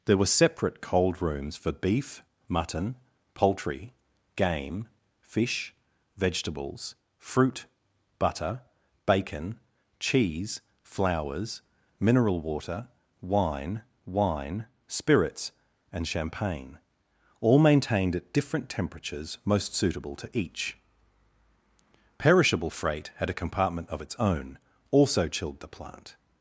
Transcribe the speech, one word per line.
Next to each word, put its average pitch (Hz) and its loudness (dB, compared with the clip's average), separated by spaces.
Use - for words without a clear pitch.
There 101 6
were 98 4
separate 160 2
cold 92 2
rooms 73 -4
for - -4
beef, 95 -2
mutton, 87 -2
poultry, 95 -2
game, 85 -2
fish, - -4
vegetables, 85 -4
fruit, - 2
butter, 92 -2
bacon, 98 0
cheese, 101 -2
flowers, 85 -2
mineral 107 4
water, 80 -6
wine 90 -2
wine, 92 -2
spirits - 2
and 85 -4
champagne, 80 -6
all 120 6
maintained 117 4
at - -8
different 143 -2
temperatures 78 -8
most 101 0
suitable 71 -2
to - -14
each. - -6
Perishable 135 4
freight 76 -4
had 85 -2
a 90 -6
compartment 87 -2
of 78 -6
its - -14
own, 73 -2
also 139 4
chilled 76 -6
the - -16
plant. - -18